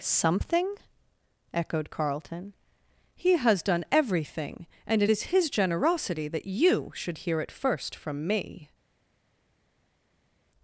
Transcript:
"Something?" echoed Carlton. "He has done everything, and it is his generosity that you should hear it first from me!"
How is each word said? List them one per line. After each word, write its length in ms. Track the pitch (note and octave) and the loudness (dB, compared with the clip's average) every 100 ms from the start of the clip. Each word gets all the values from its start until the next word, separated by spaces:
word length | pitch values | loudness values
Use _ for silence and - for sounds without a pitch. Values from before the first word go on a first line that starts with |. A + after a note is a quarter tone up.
"Something?" 720 | - - E3 F#3+ - E4+ F#4+ G4+ _ _ _ _ _ _ _ | -2 0 2 0 0 0 0 -6 _ _ _ _ _ _ _
echoed 380 | E3+ D#3+ D#3+ D#3 | -4 -2 -4 -4
Carlton. 600 | - D3+ D3 - E3+ G3 - _ _ _ _ _ | -2 -2 -2 -6 -10 -10 -16 _ _ _ _ _
"He 180 | _ F4 | _ 2
has 280 | F4 A#3+ G3 | 4 4 4
done 240 | - E3+ - | 2 0 2
everything, 760 | D#4 C4 F3+ D3+ - D3+ - - - - | 2 2 -2 -2 -6 -8 -10 -18 -20 -2
and 160 | A3 | 2
it 80 | G3+ | 4
is 240 | G#3+ - | 2 2
his 160 | F#4 E4 | 2 2
generosity 800 | - F#3 E3+ C#4+ F4 - D#3+ D3+ | 0 0 2 2 0 -2 -4 -4
that 160 | E3 | -4
you 480 | - F#3+ F4 G3 - | -4 2 4 4 -2
should 220 | - - D#3+ | -8 -8 -6
hear 240 | - D#3+ | -2 -2
it 100 | - | -2
first 460 | - C4+ E3 - - | -2 -2 -2 -4 -10
from 280 | - C#3+ | -8 -4
me!" 440 | D#3+ G#3+ - - D3 _ _ _ _ _ _ _ _ _ _ _ _ _ _ _ _ _ _ _ | -2 -2 -2 -12 -18 _ _ _ _ _ _ _ _ _ _ _ _ _ _ _ _ _ _ _